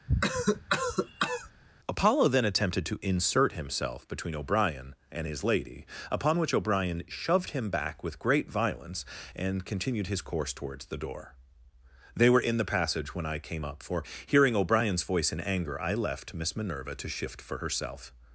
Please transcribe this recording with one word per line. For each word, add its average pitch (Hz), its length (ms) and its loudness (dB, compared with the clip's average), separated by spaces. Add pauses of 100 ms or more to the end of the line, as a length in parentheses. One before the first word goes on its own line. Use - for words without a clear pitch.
(1900)
Apollo 226 400 6
then 123 160 4
attempted 98 420 2
to 107 160 -2
insert 95 500 2
himself 69 540 -4
between 78 300 -6
O'Brien 73 580 0 (160)
and 78 160 -6
his 76 160 -6
lady, 87 420 0 (260)
upon 147 280 2
which 165 160 0
O'Brien 95 540 2
shoved - 420 0
him 113 200 -4
back 78 340 -4
with 82 160 -6
great 135 280 2
violence, 87 560 -2 (300)
and 95 320 -2
continued 104 420 -2
his 95 140 -2
course 78 300 -4
towards 67 340 -8
the 76 120 -6
door. 73 380 -8 (800)
They 120 140 8
were 123 120 8
in 117 160 2
the 107 80 2
passage 82 500 -2
when 85 100 -2
I 78 140 -2
came 78 260 -6
up, 71 200 -8
for 87 200 -2 (220)
hearing 135 300 6
O'Brien's 101 480 4
voice 90 280 2
in 78 80 -4
anger, 82 400 -2
I 87 140 -2
left 90 400 -4
Miss 80 220 -4
Minerva 71 400 -4
to 78 140 -8
shift - 320 -6
for 67 180 -6
herself. 67 560 -4 (200)